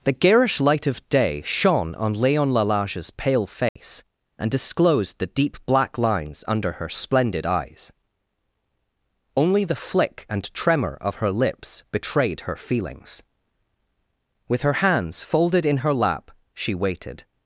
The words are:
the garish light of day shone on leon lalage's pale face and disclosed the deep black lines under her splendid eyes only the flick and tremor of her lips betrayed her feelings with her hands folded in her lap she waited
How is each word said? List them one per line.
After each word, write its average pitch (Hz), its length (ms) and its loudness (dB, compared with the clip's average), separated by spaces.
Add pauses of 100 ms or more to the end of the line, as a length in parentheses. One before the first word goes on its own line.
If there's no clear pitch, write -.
the 143 80 2
garish 208 480 4
light 143 280 2
of 131 220 -4
day 85 360 2
shone 113 480 0
on 107 260 -2
leon 139 300 2
lalage's 104 600 0
pale 131 340 0
face - 580 -6 (360)
and 110 100 -2
disclosed 135 720 2
the 92 80 -2
deep 139 300 -2 (100)
black 131 320 0
lines 92 480 -2
under 104 260 -2
her 82 160 -8
splendid 113 560 0
eyes 85 460 -2 (1500)
only 185 260 4
the 160 120 -2
flick - 520 -2
and 104 280 -4
tremor 117 460 0
of 98 140 -4
her 104 160 0
lips - 600 -2
betrayed 107 500 -2
her 82 140 -6
feelings 82 680 -6 (1300)
with 123 160 -2
her 143 180 2
hands 127 420 0
folded 170 440 2
in 143 100 2
her 143 160 0
lap 107 380 -2 (240)
she - 180 -4
waited 90 520 -6 (200)